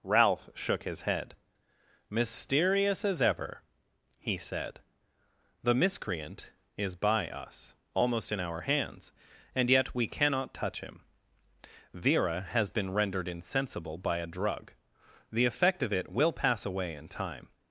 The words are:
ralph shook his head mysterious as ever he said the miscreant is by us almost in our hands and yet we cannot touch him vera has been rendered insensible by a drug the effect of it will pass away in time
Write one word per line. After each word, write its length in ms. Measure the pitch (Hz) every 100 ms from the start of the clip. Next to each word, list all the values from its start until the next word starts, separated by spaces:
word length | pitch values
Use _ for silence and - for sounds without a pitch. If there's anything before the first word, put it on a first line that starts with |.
ralph 460 | 92 110 110 90 -
shook 280 | - - 98
his 180 | 92 82
head 340 | - 90 76 - _ _ _ _ _ _ _
mysterious 960 | 107 117 - - 139 185 196 202 196
as 160 | 202 170
ever 400 | 113 87 - - _ _ _ _ _ _
he 180 | -
said 440 | 92 - 87 62 - _ _ _ _ _ _ _ _
the 120 | 120
miscreant 760 | 120 185 - - 85 76 98 - _ _
is 200 | - 98
by 340 | 90 104 110 87
us 460 | 69 65 - - _ _
almost 380 | - 123 117 -
in 80 | 101
our 220 | 87 82
hands 500 | 107 143 95 - - _ - - -
and 160 | 131 123
yet 240 | 131 131
we 140 | 123 113
cannot 460 | - 147 135 131
touch 280 | - 101 -
him 220 | - - _ _ _ _ _ _ - - -
vera 480 | 92 104 156 92 85
has 300 | 92 120 101
been 200 | 110 95
rendered 360 | 98 101 92 87
insensible 720 | 87 - 135 135 98 80 82
by 200 | 92 85
a 100 | 85
drug 460 | 85 101 78 - - _ _ - - _
the 140 | 110
effect 380 | 123 - 180 -
of 100 | 113
it 180 | 98 -
will 220 | 101 160
pass 320 | - 139 117
away 300 | 104 95 90
in 120 | 76 78
time 440 | - 92 69 - _ _